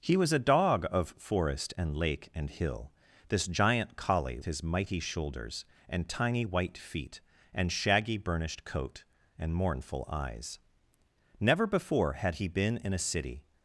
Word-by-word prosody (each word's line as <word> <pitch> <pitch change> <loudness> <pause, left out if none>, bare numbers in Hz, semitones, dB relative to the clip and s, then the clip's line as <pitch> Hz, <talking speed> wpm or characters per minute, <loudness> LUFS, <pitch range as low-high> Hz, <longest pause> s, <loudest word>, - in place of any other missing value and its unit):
He 170 +2 +5
was 175 -4 +4
a 150 - +6
dog 125 - +5
of - - 0
forest 80 -9 -1
and 80 -5 -2
lake 75 -2 -1
and 75 -3 -5
hill, 70 -4 -5 0.4
this - - +2
giant 105 +6 +3
collie 70 -10 0
his - - -4
mighty 90 +2 -1
shoulders 75 -6 -5 0.2
and 85 -1 -3
tiny 120 +2 +1
white 90 -5 -1
feet - - -9 0.3
and 90 -2 0
shaggy 105 +4 +4
burnished 85 -5 -3
coat - - -6 0.3
and 80 +1 -3
mournful 85 -7 -2
eyes. 70 -5 -6 0.8
Never 125 - +5
before 185 -6 +2
had 90 -7 -1
he 95 +3 -2
been 100 +7 +1
in 100 -3 -3
a 90 - 0
city. 65 +4 -3
90 Hz, 155 wpm, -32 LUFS, 75-105 Hz, 0.8 s, a